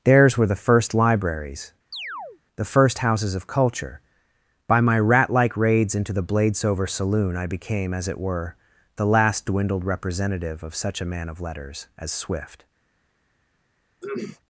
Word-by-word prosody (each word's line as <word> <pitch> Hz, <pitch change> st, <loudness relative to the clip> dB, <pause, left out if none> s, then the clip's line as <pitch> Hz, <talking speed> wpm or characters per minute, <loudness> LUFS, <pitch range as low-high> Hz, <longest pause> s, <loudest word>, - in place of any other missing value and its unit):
Theirs 135 Hz, 0 st, +8 dB
were 115 Hz, -2 st, +3 dB
the 100 Hz, -, 0 dB
first 115 Hz, +3 st, +3 dB
libraries, 90 Hz, -11 st, 0 dB, 0.8 s
the 110 Hz, -, -4 dB
first 130 Hz, +4 st, +4 dB
houses 110 Hz, -5 st, 0 dB
of 95 Hz, -, -7 dB
culture; 120 Hz, -, -1 dB, 0.6 s
by 115 Hz, +1 st, +5 dB
my 115 Hz, -1 st, +4 dB
rat 120 Hz, +4 st, +5 dB
like 120 Hz, -3 st, +2 dB
raids 110 Hz, -2 st, +2 dB
into 105 Hz, 0 st, -3 dB
the 100 Hz, -1 st, -2 dB
Bladesover 105 Hz, 0 st, 0 dB
saloon 95 Hz, 0 st, -1 dB
I 90 Hz, 0 st, -4 dB
became, 95 Hz, +1 st, -5 dB
as 90 Hz, +1 st, -5 dB
it 95 Hz, -, -6 dB
were, 90 Hz, -2 st, -5 dB, 0.4 s
the 105 Hz, -, -1 dB
last 110 Hz, 0 st, +3 dB
dwindled 100 Hz, -2 st, -2 dB
representative 90 Hz, -3 st, -4 dB
of 80 Hz, 0 st, -11 dB
such 100 Hz, +1 st, -4 dB
a 90 Hz, -, -5 dB
man 85 Hz, -2 st, -7 dB
of 80 Hz, +3 st, -14 dB
letters 75 Hz, -5 st, -10 dB
as -, -, -8 dB
Swift. -, -, -7 dB
100 Hz, 150 wpm, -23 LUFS, 90-110 Hz, 0.8 s, Theirs